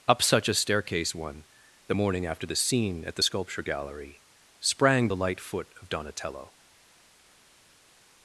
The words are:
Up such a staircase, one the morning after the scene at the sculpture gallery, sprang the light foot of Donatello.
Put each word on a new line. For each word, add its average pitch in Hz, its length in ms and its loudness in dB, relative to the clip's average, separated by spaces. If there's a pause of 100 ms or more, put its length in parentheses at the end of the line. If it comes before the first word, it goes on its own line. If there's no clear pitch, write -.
Up 123 160 6
such - 260 4
a 104 60 2
staircase, 101 580 0
one 76 320 -8 (420)
the - 80 0
morning 95 300 2
after 82 220 -4
the 76 100 -4
scene 98 480 0
at - 120 -8
the - 60 0
sculpture - 420 -2
gallery, 71 600 -6 (380)
sprang 131 480 4
the 98 120 2
light 92 220 0
foot - 420 -8
of 92 80 -20
Donatello. 73 680 -8 (1700)